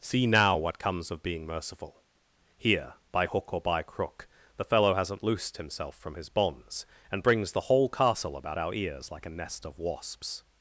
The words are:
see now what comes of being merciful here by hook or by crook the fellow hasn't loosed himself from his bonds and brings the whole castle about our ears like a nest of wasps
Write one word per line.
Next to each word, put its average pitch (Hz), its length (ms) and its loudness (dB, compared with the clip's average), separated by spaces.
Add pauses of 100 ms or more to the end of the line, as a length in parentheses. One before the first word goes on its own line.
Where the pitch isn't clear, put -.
see 127 220 2
now 107 320 6
what 80 220 -2
comes 90 320 -2
of 82 100 -8
being 82 240 -4
merciful - 560 -8 (560)
here 87 380 2 (160)
by 90 160 2
hook - 280 -2
or 87 80 -2
by 82 220 0
crook - 460 -8 (280)
the 101 80 -6
fellow 104 300 4
hasn't 95 280 -2
loosed 107 340 -2
himself 73 400 -8
from - 180 -12
his - 140 -12
bonds - 580 -2 (240)
and 95 120 -4
brings 113 300 4
the 95 100 0
whole 131 260 4
castle 104 480 0
about 78 220 -6
our 82 160 -2
ears 85 380 -6
like 82 140 -12
a 85 60 -10
nest 85 340 -10
of 78 140 -12
wasps - 640 -8 (180)